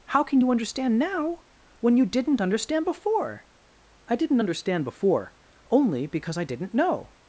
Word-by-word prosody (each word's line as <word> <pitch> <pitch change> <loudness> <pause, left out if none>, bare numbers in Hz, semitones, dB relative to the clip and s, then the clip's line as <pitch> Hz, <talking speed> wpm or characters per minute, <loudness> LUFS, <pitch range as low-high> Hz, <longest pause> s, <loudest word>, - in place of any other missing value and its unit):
"How 275 +2 +3
can 270 -2 +3
you 250 0 +4
understand 235 0 0
now 330 +2 -1 0.4
when 240 +1 +5
you 260 - +6
didn't 260 +1 0
understand 225 +12 0
before?" 420 +5 -3 0.6
"I 235 - +1
didn't 290 -2 +2
understand 180 -5 -1
before 190 +11 -1 0.3
only 230 - +3
because 165 +2 -6
I 175 - -2
didn't 175 - -8
know. 320 +7 0
245 Hz, 155 wpm, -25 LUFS, 190-300 Hz, 0.6 s, you